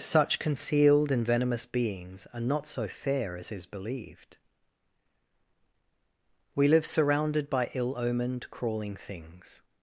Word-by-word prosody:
Such 155 -2 +4
concealed 145 0 +4
and 125 -3 +2
venomous 120 +1 0
beings 95 -6 -4
are 120 - -7
not 145 +5 -1
so 120 -7 -4
fair 120 -3 -3
as 90 - -8
is 95 -4 -8
believed. 110 +6 -9 2.2
We 140 0 +5
live 155 +1 +5
surrounded 150 -1 +1
by 125 -2 +1
ill 125 +1 -1
omened 120 +1 -2
crawling 110 -4 -4
things. 90 -2 -14
125 Hz, 120 wpm, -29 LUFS, 105-145 Hz, 2.2 s, We